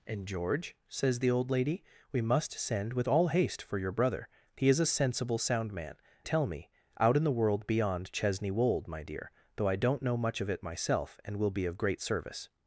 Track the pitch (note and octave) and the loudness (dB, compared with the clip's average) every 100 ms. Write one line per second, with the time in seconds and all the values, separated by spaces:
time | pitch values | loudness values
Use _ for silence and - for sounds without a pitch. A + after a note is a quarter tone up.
0 | - G#2 G2 F#2 F2 C#3+ - _ _ - | -6 -8 -4 -4 0 -2 -4 _ _ -2
1 | C3+ B2 B2+ B2 B2+ C3 C3 F3 _ - | 0 2 2 2 2 0 0 -2 _ -20
2 | _ B2+ A2+ C3+ - - - G#2+ G#2+ B2 | _ -2 2 2 0 -8 -2 -2 0 -2
3 | B2 C#3+ F3 E3 C#3 - - G2+ F#2+ A#2 | 2 2 4 2 0 -4 -6 -2 -2 0
4 | B2+ F#2+ - _ _ - C3+ C3+ E3 - | 0 0 -10 _ _ 2 4 4 2 2
5 | C3+ - B2 A#2 - A#2 A2 F#2+ D#2 - | 0 0 -2 -2 0 -2 -2 -8 -10 -12
6 | _ _ - D#3+ B2 D2 - _ _ - | _ _ -2 0 0 -4 -10 _ _ 2
7 | A#2 C#3 D#3 A#2 A2 G#2 G#2+ A2+ G#2 F2+ | 4 6 2 4 2 2 0 0 2 -2
8 | F#2 - G#2 F#2 G2+ G2+ B2 F2 - D#2 | -6 0 0 0 -2 2 2 2 -2 -10
9 | D2 D2+ - _ _ - G2+ F#2+ A#2+ C#3 | -8 -10 -10 _ _ -2 0 2 0 2
10 | C3 A#2+ A#2 - G2+ F#2 F2 E2 - A2+ | 0 0 -2 -2 -4 -4 -4 -6 -2 -2
11 | D2 - - G#2 G#2 G2 F2+ F2 G#2 - | -2 -10 -8 -2 0 0 -2 0 -2 -2
12 | - F#2+ - - - _ | -2 -4 -4 -14 -16 _